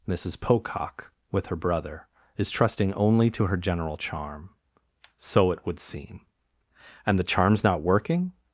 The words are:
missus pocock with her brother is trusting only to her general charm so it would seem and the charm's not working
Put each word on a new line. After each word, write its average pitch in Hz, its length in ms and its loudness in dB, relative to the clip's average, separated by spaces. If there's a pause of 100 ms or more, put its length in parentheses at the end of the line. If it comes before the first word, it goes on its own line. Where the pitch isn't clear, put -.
missus 90 280 -4
pocock - 760 -2 (180)
with 95 180 -2
her 85 100 -6
brother 80 500 -4 (300)
is 101 120 -2
trusting 101 440 0
only 113 380 4
to 104 160 0
her 92 100 0
general 85 400 -4
charm 76 540 -10 (680)
so 92 340 2
it - 140 -6
would 87 120 -6
seem - 480 -14 (800)
and 98 140 4
the 87 100 -2
charm's 104 360 4
not 87 160 2
working 160 500 2 (220)